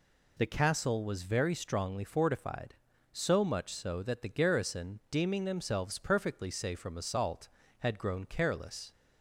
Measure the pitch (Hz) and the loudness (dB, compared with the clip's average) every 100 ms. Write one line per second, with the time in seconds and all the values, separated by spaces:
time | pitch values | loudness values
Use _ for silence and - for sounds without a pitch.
0 | _ _ _ - 113 - 151 160 131 113 | _ _ _ -2 -2 4 2 4 2 0
1 | 107 98 90 113 156 175 - 107 95 98 | 0 -4 0 2 2 0 0 0 0 -2
2 | 101 156 160 131 - - - - _ _ | -2 2 2 2 -4 -8 -10 -16 _ _
3 | _ - - 185 202 98 - - 98 87 | _ -6 4 4 4 0 -2 -6 -4 -2
4 | 104 120 101 - 170 156 95 - 87 104 | -2 -4 -4 2 4 4 0 -4 -6 -10
5 | _ 147 180 196 190 185 - 113 95 - | _ 0 0 0 -2 -4 0 0 0 -6
6 | - 196 170 - 95 - 98 87 - 82 | 2 2 2 -4 -6 -2 -4 -4 -6 -6
7 | - 117 98 - - - - _ 123 110 | -2 0 0 -2 -12 -20 -20 _ -2 0
8 | 104 92 95 - 165 85 82 - - _ | -2 -2 -4 0 0 0 -6 -10 -12 _
9 | _ _ | _ _